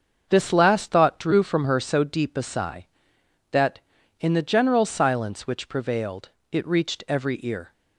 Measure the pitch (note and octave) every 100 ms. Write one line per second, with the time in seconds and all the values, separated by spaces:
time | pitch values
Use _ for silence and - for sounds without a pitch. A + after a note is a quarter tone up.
0 | _ _ _ F#3+ - E3+ F3 G#3 - E3+
1 | D#3 _ E3 G3+ F#3+ D#3+ C#3 C3 - D3+
2 | C#3+ - C#3+ C3+ - A#2+ F2 D#2 - _
3 | _ _ _ _ _ C#3 C#3 - _ _
4 | _ _ E3 E3 D3+ G#3+ B3+ A#3+ A3 -
5 | C#3 B2 A2 G2 - B2 - C#3 B2+ A#2
6 | G#2+ F#2+ - _ _ D#3+ D3 E3+ E3 -
7 | - C#3+ C3+ B2+ A#2+ G2+ E2+ _ _